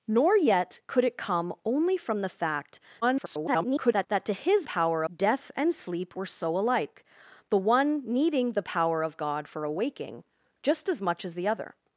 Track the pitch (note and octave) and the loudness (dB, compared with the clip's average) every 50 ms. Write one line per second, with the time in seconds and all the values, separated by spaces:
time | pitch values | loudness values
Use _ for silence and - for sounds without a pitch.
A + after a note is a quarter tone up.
0 | _ - G#3+ A#3 C#4+ F4 G#4+ G#4 E4+ A#3+ G3 F3+ F3+ - - - _ - - B3+ | _ 2 2 4 4 6 4 6 6 4 4 4 2 -2 -8 -16 _ 0 0 2
1 | A#3+ A#3 - - - - F#3 E3+ E3+ F3 - _ _ A3 B3 D4 D#4+ F4+ F#4+ F4+ | 2 2 -2 -4 -4 0 0 0 0 -2 -8 _ _ -2 0 2 2 2 0 -2
2 | - - G#3+ G#3 G3 F3+ - _ E3+ D#3+ D3+ D3 - _ - - _ - - - | -2 -4 -4 -2 -4 -6 -4 _ -4 -2 -2 -4 -6 _ -20 -20 _ -20 -8 -2
3 | A3+ B3 C4 C4+ - - - D3+ D#3 E3+ C4+ - F3+ B3 C4 D4 - A#3+ - G#3 | 0 0 0 0 -2 -4 -6 -6 -2 0 0 0 0 0 -2 2 0 2 2 2
4 | F#3 _ G#3 F#3+ - - G3 - - F4+ G4+ G#4 D#4 - - F3+ E3 E3 E3 D#3+ | 0 _ -2 -2 0 -2 -6 -2 2 2 2 2 0 -2 -2 0 2 2 2 0
5 | D#3+ D#3+ F3+ D#3 G3 G#3 B3 C4+ - - - - C#4+ E4+ E4 - - F#3 F3 E3+ | -2 -4 -2 0 0 2 2 0 -4 -10 -6 -2 0 0 0 -2 -4 -6 -4 -4
6 | F#3 _ - F#3 F#3+ F#3 - - F3 E3 E3 F#3 G#3 A#3+ B3+ G#3+ D3+ - _ - | -6 _ -8 -10 -8 -8 -6 -4 -2 -2 0 0 0 2 0 0 -2 -4 _ -20
7 | _ _ _ - - - - - _ _ A3 G3 F#3 G#3 A#3 C4 C#4+ D4 D4+ D4 | _ _ _ -20 -20 -20 -20 -20 _ _ 0 2 4 4 4 4 4 2 0 -2
8 | B3+ G#3+ A#3+ B3+ D4+ E4 D4+ C4 B3 A#3+ G#3 G#3 F3+ - - F3+ E3 E3 E3 D#3+ | -2 -2 0 2 2 2 2 2 0 0 0 -2 -4 -2 -2 0 0 2 2 0
9 | D#3+ D#3+ D3+ - D3+ D3 D3 D3+ D3 - - D#3 D3+ D3 D3+ E3+ A3+ C#4+ - - | -2 -4 -4 -4 -4 -2 -2 -4 -6 -8 -8 -6 -4 -4 -2 -2 -4 -4 -4 -8
10 | C#3+ - A2+ A#2 - _ _ _ _ _ _ _ - C4 D#4+ - - G4 E4+ G3 | -12 -12 -12 -16 -18 _ _ _ _ _ _ _ -2 -2 -2 0 0 -4 -2 0
11 | G3 F3 F3 - - F3+ E3 F3 F3 G3+ A3 F#3+ - - - _ _ _ _ | 0 -2 -2 -2 -6 -10 -6 -4 -2 -2 -2 -2 -6 -14 -14 _ _ _ _